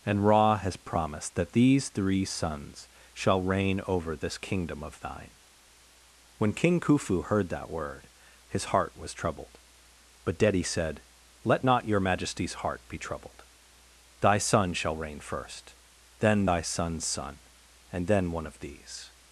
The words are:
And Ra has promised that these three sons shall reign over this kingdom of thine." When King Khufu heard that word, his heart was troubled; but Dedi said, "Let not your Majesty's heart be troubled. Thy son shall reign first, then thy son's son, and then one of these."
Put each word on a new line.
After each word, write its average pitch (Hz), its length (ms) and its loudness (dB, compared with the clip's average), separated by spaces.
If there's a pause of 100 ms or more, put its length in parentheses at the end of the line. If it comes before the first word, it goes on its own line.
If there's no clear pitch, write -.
And 101 200 2
Ra 107 320 6
has 92 200 -4
promised 76 580 -6
that - 160 -2
these 131 380 4
three 95 360 0
sons 73 640 -8 (240)
shall 95 300 2
reign 95 440 2
over 82 280 -2
this 82 220 -6
kingdom 78 460 -6
of - 160 -12
thine." - 320 -12 (1040)
When 104 160 0
King 175 260 2
Khufu 104 460 2
heard 101 240 0
that 69 200 -8
word, 73 400 -8 (380)
his - 180 -6
heart - 320 0
was 80 160 -12
troubled; - 460 -8 (680)
but 90 140 -2
Dedi 95 240 4
said, 80 400 -4 (400)
"Let 131 240 2
not 127 240 2
your 104 120 4
Majesty's 90 640 -2
heart 73 260 -6
be 92 100 -10
troubled. - 460 -12 (760)
Thy 104 180 6
son 98 340 4
shall 80 240 -2
reign 78 220 -10
first, - 560 -12 (460)
then 107 260 4
thy 87 220 2
son's 82 420 -4
son, 69 360 -8 (500)
and 90 160 -4
then 92 240 2
one 82 160 -6
of 76 140 -14
these." - 520 -14 (180)